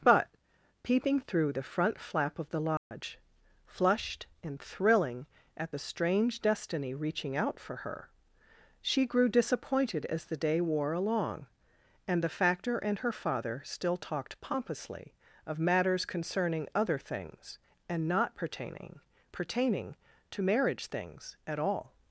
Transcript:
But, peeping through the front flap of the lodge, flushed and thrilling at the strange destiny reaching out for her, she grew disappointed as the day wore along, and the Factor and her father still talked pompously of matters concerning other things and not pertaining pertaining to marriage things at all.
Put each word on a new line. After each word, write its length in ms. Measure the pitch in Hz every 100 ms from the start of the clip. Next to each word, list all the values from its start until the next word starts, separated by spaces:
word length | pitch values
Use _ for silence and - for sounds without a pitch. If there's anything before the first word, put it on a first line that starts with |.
But, 280 | 247 185 - _ _ _ _ _
peeping 380 | - 247 277 277
through 320 | - 170 151
the 100 | 139
front 360 | - - 185 -
flap 400 | - 160 147 -
of 100 | 151
the 120 | 156
lodge, 580 | 156 156 _ 113 - - _ _ _ _
flushed 600 | _ - 185 214 - - - -
and 160 | 160 139
thrilling 680 | - - 202 226 143 123 147 _ _
at 180 | - 165
the 80 | 143
strange 600 | - - 170 190 240 -
destiny 520 | 214 214 - 156 135
reaching 420 | 135 151 - 139 135
out 240 | 240 -
for 180 | - 123
her, 320 | - 95 - _ _ _ _ - - _
she 240 | - - 262
grew 220 | 247 247
disappointed 760 | 240 - 247 - 269 269 151 -
as 200 | 160 -
the 120 | 156
day 240 | 156 160
wore 320 | 175 156 147
along, 540 | 170 202 226 139 92 - _ _ _ _ _ -
and 160 | 180
the 60 | 165
Factor 480 | - 180 180 - 240
and 220 | 208 202
her 120 | 240
father 500 | - 165 127 117 120 -
still 320 | - 175 175
talked 420 | - 147 - -
pompously 760 | - 269 - 151 - 90 - _ _ - -
of 140 | 151
matters 460 | 165 185 185 185 -
concerning 640 | 175 170 - 175 160 147
other 240 | - 208 143
things 600 | - 113 82 - - - _ _ -
and 180 | 170 160
not 280 | 180 226 -
pertaining 640 | 165 - 127 - - - _ _ _
pertaining 640 | - 175 240 262 165 92 - _ _ _
to 100 | -
marriage 460 | 190 226 233 - -
things 500 | 127 87 - - -
at 140 | - 147
all. 340 | 160 196 - _ _